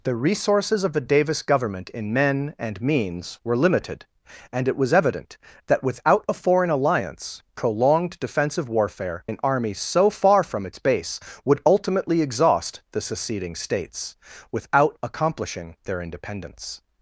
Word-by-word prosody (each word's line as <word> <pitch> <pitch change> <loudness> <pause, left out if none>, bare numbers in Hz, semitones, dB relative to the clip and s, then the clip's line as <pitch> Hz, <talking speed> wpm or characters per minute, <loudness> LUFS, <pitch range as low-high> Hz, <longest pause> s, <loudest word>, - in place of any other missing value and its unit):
The 130 -2 -1
resources 205 - +1
of 195 - 0
the 150 -6 -2
Davis 150 +2 +3
Government 115 -10 -1
in 110 -3 -7
men 140 +3 +1
and 110 -4 -7
means 110 - -2
were 120 0 0
limited, 170 +8 +1 0.4
and 125 +1 -3
it - - +1
was 135 -3 0
evident - - +2 0.3
that - - +2
without 130 - +2
a - - +1
foreign 180 -3 +2
alliance, 145 0 -1
prolonged 145 +10 +1
defensive 150 +1 -2
warfare 100 -6 -3
an 110 - -8
army 130 -6 0
so 185 - +3
far 195 -1 +5
from 105 - -6
its - - -13
base, - - -1 0.2
would 145 +2 +2
ultimately 190 -4 +3
exhaust 150 +2 +1
the - - -3
seceding 90 -7 -5
States, - - -5 0.4
without 145 +2 +2
accomplishing 95 - -4
their 90 - -5
independence. 90 +2 -11
135 Hz, 145 wpm, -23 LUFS, 110-165 Hz, 0.4 s, far